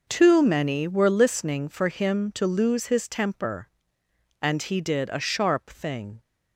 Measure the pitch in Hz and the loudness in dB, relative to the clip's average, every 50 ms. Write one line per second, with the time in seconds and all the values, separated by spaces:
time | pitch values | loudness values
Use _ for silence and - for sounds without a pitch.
0 | _ _ - - 339 349 339 330 302 226 160 147 143 143 139 143 151 175 185 196 | _ _ 2 6 6 8 8 6 6 4 2 2 0 0 -2 -4 -4 -4 0 2
1 | 196 196 196 202 240 254 - - - 156 143 143 143 151 - - 185 180 - - | 2 4 6 4 4 2 2 -4 -6 -4 -4 -4 -6 -8 -4 -4 -4 -4 -2 -2
2 | 202 196 196 202 208 208 - - 208 185 180 190 220 233 240 240 - - 247 233 | -2 -2 0 -2 -4 -6 -4 -4 -2 -2 0 0 0 0 0 -2 -2 -2 -2 -2
3 | - - - - 214 202 196 _ - 113 104 92 107 _ _ _ _ _ _ _ | -2 -6 -6 -4 -4 -4 -4 _ -6 -6 -6 -8 -12 _ _ _ _ _ _ _
4 | _ _ _ _ _ _ _ _ - 151 151 151 - - 190 190 165 170 156 139 | _ _ _ _ _ _ _ _ -4 -2 -2 -2 -4 -4 -4 -4 -2 -2 -2 -2
5 | 135 - - 139 - - - - 208 185 151 127 _ - - - - 156 139 120 | -2 -4 -6 -6 -6 -6 -4 -2 0 0 0 -2 _ -12 -16 -10 -8 -8 -8 -8
6 | 104 104 107 113 _ _ _ _ _ _ _ | -10 -12 -14 -18 _ _ _ _ _ _ _